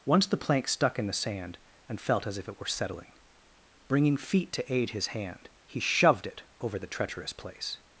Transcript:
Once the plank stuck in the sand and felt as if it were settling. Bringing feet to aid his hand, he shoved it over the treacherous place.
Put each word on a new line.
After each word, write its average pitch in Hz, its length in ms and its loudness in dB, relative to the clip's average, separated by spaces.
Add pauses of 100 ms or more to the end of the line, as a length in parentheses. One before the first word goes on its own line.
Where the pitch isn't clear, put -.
Once 170 200 6
the - 120 0
plank 135 300 2
stuck - 300 2
in 107 100 0
the 98 60 -2
sand 92 440 -4 (300)
and 123 140 -6
felt 113 240 0
as 101 120 -4
if 95 100 -8
it 101 120 -12
were - 60 -10
settling. - 460 -4 (760)
Bringing 143 300 4
feet 175 360 0
to 131 200 -4
aid 127 180 0
his 101 160 -4
hand, 98 420 -8 (160)
he - 140 -8
shoved 139 460 4
it - 180 -10 (160)
over 104 200 -4
the 90 80 -8
treacherous - 460 -6
place. - 460 -10 (200)